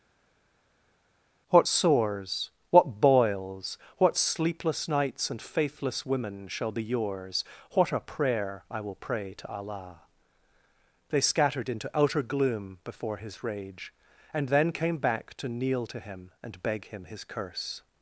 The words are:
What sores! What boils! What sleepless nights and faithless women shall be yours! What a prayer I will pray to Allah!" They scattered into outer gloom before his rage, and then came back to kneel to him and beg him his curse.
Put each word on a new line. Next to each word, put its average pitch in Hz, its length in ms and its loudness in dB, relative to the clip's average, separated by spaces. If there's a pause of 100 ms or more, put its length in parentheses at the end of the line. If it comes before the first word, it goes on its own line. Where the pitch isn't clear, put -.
(1500)
What 170 200 8
sores! 107 840 2 (200)
What 127 300 8
boils! 101 760 4 (220)
What 185 180 4
sleepless - 720 -2
nights 143 420 -2
and 117 120 -6
faithless - 680 -4
women 104 400 -4
shall 113 240 -4
be 113 120 -4
yours! 101 600 -2 (300)
What 180 180 4
a 127 100 -2
prayer 104 680 -2
I 113 100 -6
will 104 140 -6
pray 101 440 -6
to - 100 -14
Allah!" 101 540 -10 (1080)
They 143 100 2
scattered 139 480 0
into 113 260 -6
outer 147 280 4
gloom 113 640 -2
before 110 320 -6
his 104 260 -10
rage, 98 500 -8 (400)
and 143 140 -2
then 147 240 4
came 165 280 -2
back 123 360 -2
to 135 140 -6
kneel 123 380 0
to 120 120 -10
him 92 320 -12 (100)
and 104 220 -12
beg 107 240 -2
him 95 180 -12
his 104 200 -12
curse. - 580 -10 (180)